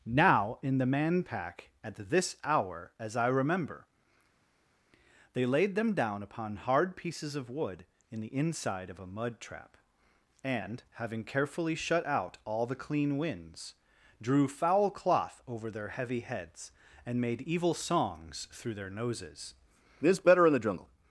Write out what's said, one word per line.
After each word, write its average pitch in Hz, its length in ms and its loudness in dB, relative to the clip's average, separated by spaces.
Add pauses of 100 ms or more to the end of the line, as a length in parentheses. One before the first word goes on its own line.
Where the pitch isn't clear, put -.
"Now, 123 580 4
in 135 160 2
the 127 80 4
Man 156 360 2
Pack, 92 460 -8 (140)
at 104 260 -10
this 180 340 0
hour, 95 560 -2
as 110 160 -8
I 120 120 2
remember, 135 580 0 (1500)
they 127 100 2
laid 160 300 2
them 214 180 0
down 110 300 0
upon 104 340 -8
hard 143 400 2
pieces 151 400 -8
of 127 140 -6
wood 120 340 -6 (260)
in 110 120 -6
the 110 120 -10
inside 131 540 -2
of 90 100 -14
a 95 80 -12
mud 110 340 -6
trap, - 360 -14 (680)
and, 117 400 -4 (120)
having 113 300 -6
carefully 160 500 -2
shut 165 320 0
out 110 400 -2
all 110 200 0
the 127 100 -4
clean 143 420 0
winds, 90 560 -8 (480)
drew 135 260 4
foul 185 420 2
cloth 143 560 0
over 113 240 -6
their 104 180 -6
heavy 123 320 -4
heads - 520 -10 (320)
and 123 160 -2
made 120 220 -2
evil 165 340 0
songs 92 800 -2
through 117 220 -6
their 98 160 -8
noses. 104 640 -8 (460)
This 165 200 4
better 175 260 8
in 160 60 8
the 131 80 4
Jungle." 104 320 -2 (180)